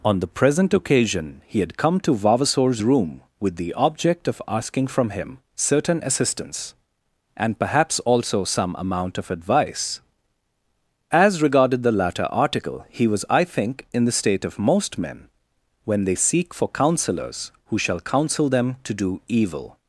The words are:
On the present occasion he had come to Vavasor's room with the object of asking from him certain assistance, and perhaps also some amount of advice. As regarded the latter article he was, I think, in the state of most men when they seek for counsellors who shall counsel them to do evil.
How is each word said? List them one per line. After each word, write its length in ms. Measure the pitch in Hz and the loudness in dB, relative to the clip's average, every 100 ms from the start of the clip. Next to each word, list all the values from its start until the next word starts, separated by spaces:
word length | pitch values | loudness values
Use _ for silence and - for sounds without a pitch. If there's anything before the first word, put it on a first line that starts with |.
On 160 | 107 98 | 0 0
the 80 | 90 | -2
present 460 | - 131 147 190 | 2 2 4 2
occasion 680 | 190 - 135 110 92 78 69 | 2 4 4 4 -2 -6 -14
he 140 | _ 110 | _ -2
had 180 | 85 - | -2 0
come 220 | 151 180 | 0 2
to 160 | - | 0
Vavasor's 680 | 117 104 123 143 - 127 113 | 2 4 4 2 2 2 2
room 400 | 107 139 85 65 _ _ | 2 2 0 -6 _ _
with 200 | 98 85 | -4 -2
the 160 | 85 | -6
object 560 | - 147 156 170 175 - | 0 0 2 -2 0 -4
of 120 | - - | -6 -6
asking 400 | 110 - - 131 | -6 -4 -4 -2
from 220 | - 117 | 0 -2
him 300 | 95 78 - _ - | -4 -8 -12 _ -6
certain 440 | - 143 147 165 | 0 2 2 -2
assistance, 720 | 131 - 127 - - - - _ _ _ _ _ _ - | -2 -2 -2 -4 -10 -12 -12 _ _ _ _ _ _ -4
and 240 | 113 104 | -4 -2
perhaps 400 | 98 131 160 - | 0 0 0 -2
also 460 | - 123 - 107 90 | 0 0 2 -2 -2
some 300 | - 90 87 | -2 -4 -4
amount 380 | 92 92 90 - | -4 -2 -4 -6
of 120 | - | -8
advice. 720 | 87 87 139 92 - - - _ _ _ _ _ _ _ _ _ _ _ | -8 0 0 2 -6 -8 -10 _ _ _ _ _ _ _ _ _ _ _
As 300 | 160 202 175 | 4 4 4
regarded 420 | 151 139 131 127 | 4 4 4 2
the 140 | 120 104 | 2 2
latter 280 | 87 - 85 | 0 -2 -2
article 520 | 107 143 123 - 65 - | 0 0 -2 -6 -10 -14
he 160 | - 117 | 0 2
was, 180 | 104 - | 2 2
I 140 | 135 | 2
think, 420 | 175 - 107 135 - | 2 -2 -4 -6 -6
in 120 | 123 120 | 0 0
the 120 | - | 2
state 260 | 113 98 | 0 0
of 140 | 90 - | -2 -2
most 400 | 104 190 - - | 2 2 0 -6
men 300 | 82 60 - _ _ _ _ _ | -8 -10 -20 _ _ _ _ _
when 200 | - 104 | -2 0
they 120 | 95 92 | 0 0
seek 360 | - 165 175 | 0 0 -2
for 160 | - 107 | -4 -4
counsellors 840 | - 143 170 - 87 60 - - _ _ | 0 0 0 -2 -4 -6 -10 -14 _ _
who 100 | 107 | -4
shall 220 | - 87 | -2 -6
counsel 500 | - 135 156 - 143 | -2 -2 0 -2 0
them 260 | 127 123 131 | 0 -2 -6
to 100 | - | -8
do 280 | 104 95 95 - | -2 -2 -4 -2
evil. 480 | 120 104 76 57 _ | 0 0 -2 -12 _